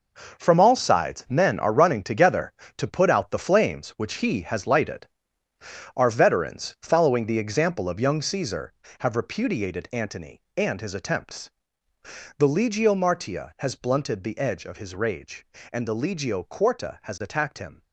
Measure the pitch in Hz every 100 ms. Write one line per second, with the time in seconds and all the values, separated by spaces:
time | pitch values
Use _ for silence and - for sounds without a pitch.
0 | _ - - - - 170 214 247 - 92
1 | 73 - - 131 185 101 104 110 175 117
2 | - 110 175 101 67 _ - - - -
3 | 180 117 - 104 - 202 147 71 - -
4 | 107 - 240 120 80 113 - 147 120 -
5 | - _ _ _ _ _ - - - -
6 | 127 113 190 98 71 50 - - - 165
7 | 160 123 110 110 107 104 170 170 90 87
8 | 131 151 139 196 139 85 62 _ - -
9 | 127 113 - - 247 147 95 87 - 123
10 | 107 98 76 - _ - 196 95 110 92
11 | - 147 - - - _ _ _ _ _
12 | - - - - 143 156 240 208 220 196
13 | 180 175 - 85 65 - 139 - 120 135
14 | 147 107 113 - 135 95 - 92 98 92
15 | 113 78 67 - _ - - 123 113 110
16 | 156 175 135 95 - - 220 - 73 -
17 | - 101 101 151 151 - 87 71 _